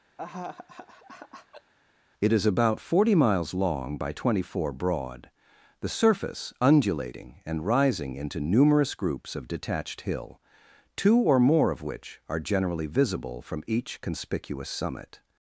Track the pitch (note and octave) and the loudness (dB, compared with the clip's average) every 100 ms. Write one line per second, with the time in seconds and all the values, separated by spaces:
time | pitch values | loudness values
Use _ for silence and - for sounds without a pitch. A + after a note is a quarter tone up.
0 | _ - D#3+ F#3 F3+ - - - - - | _ -14 -12 -10 -12 -14 -18 -18 -20 -20
1 | - - - - _ - _ _ _ _ | -20 -20 -20 -20 _ -20 _ _ _ _
2 | _ _ G#2 G#2+ G#2 F2+ A#2 A2 - E3+ | _ _ 2 4 2 2 2 0 0 2
3 | A3 F#3+ A#2+ F#2+ E2 F#2 F#2+ D2 C2 C#2+ | 4 4 4 2 -2 -2 0 -2 -4 -4
4 | C#2 - B2+ G2+ F2+ G2 D2+ C2+ F2+ D#2+ | -6 -2 0 0 -2 -4 -4 -2 -2 -2
5 | C2 B1 - _ _ _ _ _ - - | -4 -12 -18 _ _ _ _ _ -6 2
6 | A3+ G#3 - - - _ B2+ D3+ G2+ D#2 | 4 4 -4 -8 -12 _ 6 6 4 -2
7 | B1+ A1+ A#1 C2+ - D#2+ E2+ B2+ C#3 F#2+ | -4 -10 -16 -14 -6 -4 0 2 2 0
8 | C#2 B1+ D2 - D2+ G#2+ D3 D3 C#3 - | -6 -6 -6 -4 2 6 6 4 0 -2
9 | F#2 C2+ - D2+ C2 E2 - E2+ - - | -4 -4 -6 -10 -6 -8 -4 -4 -4 -8
10 | - C#2+ A1+ - _ _ _ _ _ - | -6 -6 -8 -16 _ _ _ _ _ 0
11 | G3 A#3+ G#3 C3 B2 D#3+ A2+ D2 D2 A#1+ | 4 4 6 6 6 6 2 0 -6 -8
12 | - - - D#2+ D2+ G2 F#2 E2 D#2 F#2 | -12 -20 -4 -4 0 0 2 -2 -2 0
13 | B2+ E2+ B1+ B1 - D#2 - A2 - - | 0 0 -6 -10 -8 -8 -2 -4 -4 -10
14 | - D#2+ - E2 - C2+ C#2 - E2+ B1+ | -6 -6 -4 -6 -4 -8 -8 -6 -6 -6
15 | - - _ _ | -12 -20 _ _